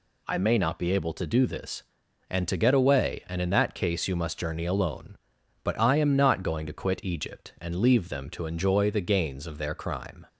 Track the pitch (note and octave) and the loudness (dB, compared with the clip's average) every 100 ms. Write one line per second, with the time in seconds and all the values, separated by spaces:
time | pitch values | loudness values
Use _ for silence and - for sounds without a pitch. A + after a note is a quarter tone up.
0 | _ _ - F2+ G2+ A#2 E2 - F2 F#2+ | _ _ -6 0 2 4 2 0 0 2
1 | E2 - E2 A#2+ A#2 - - - _ _ | 0 -4 0 2 2 -2 -10 -14 _ _
2 | _ _ _ F#2 F2+ F2+ A2+ C#3 C3 C#3 | _ _ _ -2 -2 2 4 4 4 4
3 | D2+ - - F2+ F2+ G2+ C3+ - F2+ E2+ | 2 -4 -6 -2 2 2 0 0 -2 0
4 | - F2 E2 - E2 D#2+ E2+ G2 F2 B1 | -2 -2 -2 -2 -4 -2 -2 0 0 -2
5 | - - _ _ _ _ - - A#2 D3 | -12 -20 _ _ _ _ -6 0 2 4
6 | D3 C#3 C#3 G2 F2+ D#2+ D2+ - F#2+ - | 2 4 2 2 -2 -2 -4 -2 -2 -2
7 | F#2 E2 - - - - E2+ F2 A#2+ B2 | -2 -4 -6 -10 -18 -10 -6 2 4 4
8 | E2 C#2 C#2+ - D#2+ E2 F#2+ G2 G#2 G2+ | 2 -6 -6 -6 -4 0 2 4 2 0
9 | F2+ G2 D#2 C2+ D#2+ D2 D2 D#2 - D2+ | 2 2 0 -4 -8 -6 -6 -4 -6 -6
10 | - E2+ F2 | -8 -16 -20